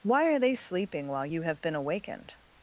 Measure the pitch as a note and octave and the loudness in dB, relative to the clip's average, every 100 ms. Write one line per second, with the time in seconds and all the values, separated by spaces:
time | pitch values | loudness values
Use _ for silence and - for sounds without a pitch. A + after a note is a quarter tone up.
0 | G3+ C4 D#4+ D4 B3+ B3+ - F3+ G3 D#3 | 2 4 4 4 4 2 0 -2 -2 -4
1 | C#3 C#3 C#3+ E3 E3 D3+ E3 D#3 C#3 F#3+ | -4 -4 -2 -2 -2 -2 -2 -2 -2 -4
2 | - - - - - - | -4 -12 -12 -20 -20 -20